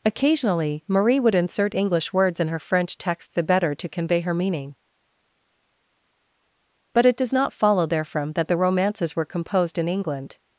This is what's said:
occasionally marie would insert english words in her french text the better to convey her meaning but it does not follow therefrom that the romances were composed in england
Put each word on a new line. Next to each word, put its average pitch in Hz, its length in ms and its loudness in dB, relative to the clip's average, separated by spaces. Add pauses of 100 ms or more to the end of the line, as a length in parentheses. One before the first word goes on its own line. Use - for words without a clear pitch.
occasionally 190 840 0
marie 208 320 2
would 233 160 2
insert 202 400 0
english 190 360 0
words 185 280 2
in 165 80 0
her 160 120 -4
french 180 380 -2
text - 380 -6
the 170 80 0
better 165 320 2
to - 140 -8
convey 170 320 0
her 170 120 -2
meaning 170 420 -2 (2250)
but 240 120 4
it 247 120 6
does 254 160 -2
not 269 200 0
follow 202 340 2
therefrom 156 460 -4
that 160 140 -2
the 175 100 2
romances 185 580 0
were 160 100 0
composed 175 540 -2
in 165 100 0
england 160 480 -4 (220)